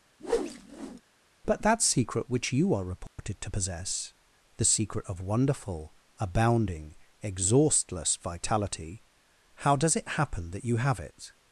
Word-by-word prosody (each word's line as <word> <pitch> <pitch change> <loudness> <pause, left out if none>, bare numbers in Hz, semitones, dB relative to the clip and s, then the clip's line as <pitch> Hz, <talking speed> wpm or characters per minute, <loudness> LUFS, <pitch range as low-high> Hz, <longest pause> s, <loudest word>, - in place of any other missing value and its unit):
But 215 - 0
that 225 +1 +4
secret 120 - +3
which 125 +1 -2
you 160 +10 +3
are 95 - -3
reported 90 +1 -11
to 105 - -8
possess 95 -3 -4 0.4
the - - 0
secret 110 0 +3
of 95 -2 -9
wonderful 100 - -2 0.3
abounding 95 -7 0 0.3
exhaustless 110 +8 +3
vitality 95 -2 -4 0.5
how 140 0 +3
does 165 +7 +3
it 230 - -5
happen 105 - -3
that 100 +5 -10
you 120 0 0
have 130 +3 0
it? - - -14
110 Hz, 125 wpm, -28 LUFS, 95-130 Hz, 0.5 s, that